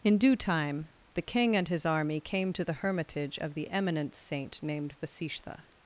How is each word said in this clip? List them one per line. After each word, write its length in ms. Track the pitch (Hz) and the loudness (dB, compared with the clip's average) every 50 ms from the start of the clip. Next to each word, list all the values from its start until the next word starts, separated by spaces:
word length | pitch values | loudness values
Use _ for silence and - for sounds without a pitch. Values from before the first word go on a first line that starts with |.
| - | 6
In 140 | 214 214 | 6 6
due 180 | 196 226 269 262 | 8 8 6 6
time 520 | - - 202 170 160 151 147 143 147 156 - - - - - _ | 4 2 0 0 2 0 0 -2 -4 -6 -10 -16 -20 -20 -8 _
the 80 | - | -6
king 340 | - - - 240 240 233 220 | -6 -2 0 2 4 4 4
and 120 | 196 175 | 2 2
his 180 | 151 175 160 - | 2 0 0 2
army 340 | 165 160 156 151 151 156 156 | 2 2 2 2 0 -2 -2
came 340 | - - - 190 185 185 175 | -4 -2 -2 0 0 0 0
to 100 | - 170 | -2 -2
the 100 | - 156 | -2 -2
hermitage 640 | - - 196 190 175 156 - - 147 147 139 - | -2 -2 -2 0 0 -2 -4 -4 -4 -4 -4 -4
of 160 | - - 151 147 | -6 -6 -6 -4
the 160 | 156 151 - | -6 -6 -4
eminent 460 | - 196 196 185 165 156 147 - - | -2 -2 0 0 0 0 -2 -2 -4
saint 440 | - - - 156 139 135 - - - - | -8 -6 -4 -6 -6 -6 -6 -8 -6 -4
named 320 | 151 151 147 147 143 143 - | -4 -4 -4 -4 -6 -6 -8
Vasishtha. 600 | - 147 - - 170 151 - - - - - - - - - - _ | -8 -8 -6 -6 -6 -6 -6 -8 -10 -12 -14 -14 -18 -20 -20 -20 _